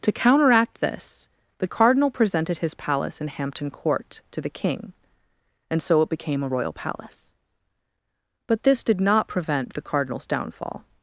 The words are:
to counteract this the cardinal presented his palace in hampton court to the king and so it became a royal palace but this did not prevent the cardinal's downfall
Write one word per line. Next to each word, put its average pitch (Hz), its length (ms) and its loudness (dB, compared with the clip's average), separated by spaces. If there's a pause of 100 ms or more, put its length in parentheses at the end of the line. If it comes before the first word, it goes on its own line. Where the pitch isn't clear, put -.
to - 100 2
counteract 247 680 4
this - 460 -6 (320)
the 185 80 -2
cardinal 262 420 4
presented 180 480 0
his 160 160 -4
palace 151 480 -4
in 151 60 -4
hampton 143 420 -6
court - 520 -4 (100)
to 156 100 -6
the 151 80 -6
king - 440 -4 (760)
and 160 120 0
so 156 200 4
it 156 80 2
became 147 320 -4
a 135 80 -4
royal 127 260 -2
palace - 600 -12 (1120)
but 220 160 -2
this 269 200 4
did 190 180 0
not 202 260 2
prevent 151 460 -4
the 151 80 -8
cardinal's 139 440 -4
downfall - 600 -6 (180)